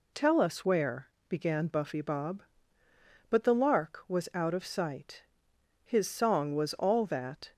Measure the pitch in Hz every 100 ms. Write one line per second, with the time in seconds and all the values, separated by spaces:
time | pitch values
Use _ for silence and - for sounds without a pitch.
0 | _ - 294 330 175 - 185 175 143 127
1 | - _ _ 175 170 156 160 156 147 151
2 | 147 147 151 196 _ _ _ _ _ _
3 | _ - _ 226 240 240 277 226 156 -
4 | - 180 - 180 165 180 - - 165 135
5 | - - _ _ _ _ _ _ _ 226
6 | 190 - 226 175 147 147 151 - 190 233
7 | 208 135 127 - -